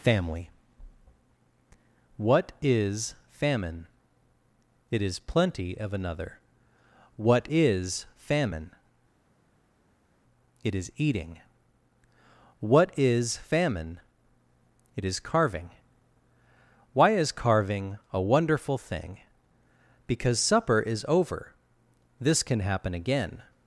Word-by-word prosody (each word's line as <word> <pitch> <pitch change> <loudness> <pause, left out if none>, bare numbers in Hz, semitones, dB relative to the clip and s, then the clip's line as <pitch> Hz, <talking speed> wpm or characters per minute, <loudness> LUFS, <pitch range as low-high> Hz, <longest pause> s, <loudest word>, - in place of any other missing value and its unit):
Family. 85 -8 +1 1.7
What - - +3
is 110 -3 0
famine. 90 - -3 1.0
It 115 - -1
is 95 -3 -3
plenty 160 - -1
of 105 -2 -7
another. 90 -5 -7 0.8
What 120 +2 +4
is 95 - +2
famine. 95 - -2 1.9
It 105 -3 -3
is 90 -2 -6
eating. 85 - -2 1.2
What 150 - +6
is 120 -3 +2
famine. 90 - 0 1.0
It - - -6
is 95 0 -2
carving. 160 - 0 1.3
Why - - +8
is 170 -9 +2
carving 105 -3 0
a 95 - -2
wonderful 140 - +2
thing. - - -10 0.9
Because 120 -1 0
supper 210 - +4
is 110 -1 -4
over. 170 +3 +1 0.7
This 155 +4 +4
can 120 -5 -1
happen 95 -2 -3
again. 120 - -3
110 Hz, 90 wpm, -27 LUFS, 95-145 Hz, 1.9 s, Why